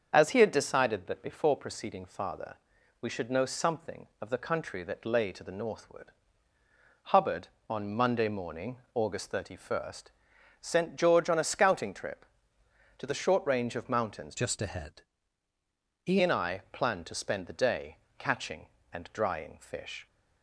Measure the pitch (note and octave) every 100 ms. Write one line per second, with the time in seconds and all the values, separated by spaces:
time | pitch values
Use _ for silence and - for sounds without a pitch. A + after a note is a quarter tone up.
0 | _ D3+ D#3 B3+ G#3+ C#3+ - C#3 B2+ G#2
1 | F2+ F#2+ - - D#3 C3+ A2 - A2 F#2+
2 | F#2 - F#2+ D#2 - - _ _ _ _
3 | A#2 - A#2 C3 C3 - E3 D#3+ - -
4 | - _ G#2+ A#2+ - E3 D#3 F#2 F2 -
5 | A2+ A#2 G2+ E2+ F#2+ F#2+ A2+ G2 - -
6 | - _ _ _ _ _ _ _ _ _
7 | - G3 B2+ E2+ - _ - A2 G#2 G#2+
8 | B2 A#2 A2 G2+ F2 D#2+ G2+ B2 _ B2
9 | G#2+ F#2 - G2+ F2 F2+ - G2+ - -
10 | - _ _ _ - _ - E3+ E3+ C#3
11 | E3+ E3+ E3 E3 D3 - G3 E3 G#2 F2+
12 | - - _ _ _ _ _ _ _ _
13 | - C#3 - F#3 E3 B2+ A#2+ A#2+ G#2+ A#2+
14 | A2 - D2+ - A#2+ - G2 E2 D2 -
15 | _ _ _ _ _ _ _ _ _ _
16 | - F#3+ F3+ A#2+ F2 F#2+ - - C3 F#2
17 | D#2+ F2+ - G#2 F2 E2+ B2+ F2 D2 -
18 | _ _ C#3 B2 - D#2+ D#2+ _ _ E2+
19 | E2 - G#2 D#2+ D#2 - - D2 - -
20 | - _ _ _